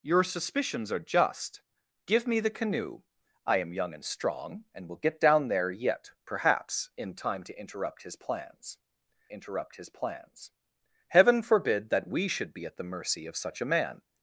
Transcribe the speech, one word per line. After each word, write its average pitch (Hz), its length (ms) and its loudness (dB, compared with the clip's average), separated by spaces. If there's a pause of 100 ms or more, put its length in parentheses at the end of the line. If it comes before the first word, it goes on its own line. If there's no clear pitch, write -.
"Your 175 200 4
suspicions 156 680 -4
are 95 80 0
just. - 640 0 (440)
Give 233 200 2
me 233 140 2
the 220 100 0
canoe; 131 540 -2 (420)
I 104 120 4
am 87 160 -2
young 90 200 -2
and 76 100 -16
strong, 131 720 -4
and 175 160 -12
will - 60 -8
get - 240 -2
down 151 280 6
there 92 220 2
yet, 107 420 -4 (140)
perhaps, - 720 0
in 101 160 -6
time 95 300 -6
to 101 160 -14
interrupt 98 440 -8
his 87 120 -10
plans - 640 -10 (540)
interrupt 95 440 -6
his 90 120 -12
plans. - 640 -10 (560)
Heaven 233 340 8
forbid 120 480 2
that 92 180 2
we 92 200 -2
should - 260 -4
be 82 100 -8
at 80 120 -8
the 92 80 -8
mercy 85 420 -6
of 82 100 -10
such - 240 -8
a 120 60 -2
man!" 117 360 -2 (200)